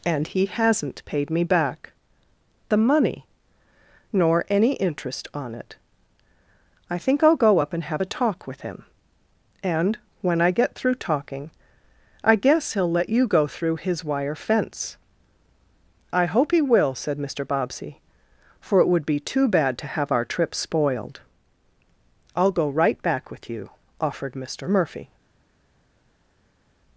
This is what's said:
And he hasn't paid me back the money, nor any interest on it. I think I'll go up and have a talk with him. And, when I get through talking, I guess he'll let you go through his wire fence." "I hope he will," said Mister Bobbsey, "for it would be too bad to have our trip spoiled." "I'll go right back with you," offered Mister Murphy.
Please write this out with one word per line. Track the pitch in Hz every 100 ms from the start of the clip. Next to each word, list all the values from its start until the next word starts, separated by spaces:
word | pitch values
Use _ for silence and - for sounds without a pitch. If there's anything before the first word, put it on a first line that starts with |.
And | 175 156 151
he | 190 190
hasn't | - 226 214 143 -
paid | - 147 143
me | 165
back | 175 175 143 - - _ _ _ _ _ _ _ _
the | 214
money, | 226 302 196 139 - _ _ _ _ _ _ _ _
nor | 196 165 165 -
any | 202 233
interest | - 185 147 123 - -
on | 147 127
it. | 113 - - _ _ _ _ _ _ _ _ _ _ _
I | 175
think | - 285
I'll | 311
go | 330 220 185
up | 143
and | 175 143
have | 151
a |
talk | 185 - 233 180 -
with | 131
him. | 110 90 - _ _ _ _ _ _ _
And, | 185 160 180 220 _ _
when | 180 170
I | 175
get | 185 240
through | - 254 254
talking, | - 147 - 135 151 _ _ _ _ _ _ _
I | 214
guess | 220 262 311 -
he'll | 208 180
let | 170 -
you | 233 247
go | 165 147
through | - 165 165
his | 185 170
wire | 156 143 143
fence." | 151 - 220 - - - - _ _ _ _ _ _ _ _ _ _ _
"I | 175 175
hope | 196 294
he | 339
will," | 277 226 143 131
said | - 143
Mister | 143 - 139
Bobbsey, | 139 127 - 151 143 _ _ _ _ _ _
"for | - 190
it | 160
would | 175 151
be | 143
too | - 269 269
bad | 170 135 -
to | 139
have | - 143
our | 127
trip | 117 - 170 -
spoiled." | - 160 147 123 104 - _ _ _ _ _ _ _ _ _ _ _
"I'll | 175 190
go | 180 151
right | 139 175 -
back | 175 131 -
with | 123 -
you," | 113 101 _ _ _
offered | 151 - 135
Mister | 135 127 - 139
Murphy. | 196 160 - - _ _ _ _ _ _ _ _ _ _ _ _ _ _ _ _ _ _